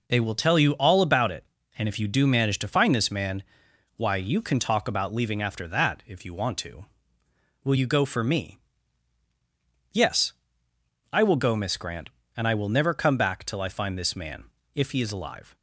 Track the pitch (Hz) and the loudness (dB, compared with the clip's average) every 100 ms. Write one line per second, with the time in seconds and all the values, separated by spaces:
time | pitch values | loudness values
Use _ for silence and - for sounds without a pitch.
0 | _ 123 113 110 160 170 147 143 143 190 | _ 0 2 0 4 6 4 4 4 4
1 | 170 135 113 78 _ _ _ - 107 101 | 4 2 2 -4 _ _ _ -4 -4 -2
2 | 104 127 139 123 110 101 110 185 226 120 | -2 2 4 4 2 -2 0 2 4 2
3 | - 101 98 95 - _ _ _ _ - | 0 -2 -4 -6 -10 _ _ _ _ -4
4 | 110 98 95 190 - 131 - 107 - 101 | -2 -2 0 -2 0 -2 0 -2 0 -4
5 | 95 113 117 104 104 - 85 104 151 80 | -2 -2 -2 -2 -4 -6 -6 -2 -2 -4
6 | - 92 90 87 117 127 - - - _ | -16 -16 -12 -6 -4 -4 -10 -16 -20 _
7 | _ _ _ _ _ _ 135 135 123 147 | _ _ _ _ _ _ -2 0 2 0
8 | 139 120 113 160 80 - _ _ _ _ | 0 0 0 -2 -4 -18 _ _ _ _
9 | _ _ _ _ _ _ _ _ _ 208 | _ _ _ _ _ _ _ _ _ 0
10 | 226 - - _ _ _ _ _ _ _ | 2 2 -2 _ _ _ _ _ _ _
11 | _ 170 220 147 123 110 95 - 87 85 | _ 2 4 4 2 0 -2 -6 -8 -10
12 | - _ _ - 113 110 101 123 160 160 | -12 _ _ -4 0 0 0 2 0 2
13 | 160 131 98 92 - 101 95 - 101 92 | 2 2 0 -2 -8 -6 -6 -4 -4 -4
14 | 87 95 78 69 - _ _ 151 139 135 | -4 -6 -10 -12 -16 _ _ -4 -2 -2
15 | 113 101 73 58 - _ | -4 -6 -8 -12 -20 _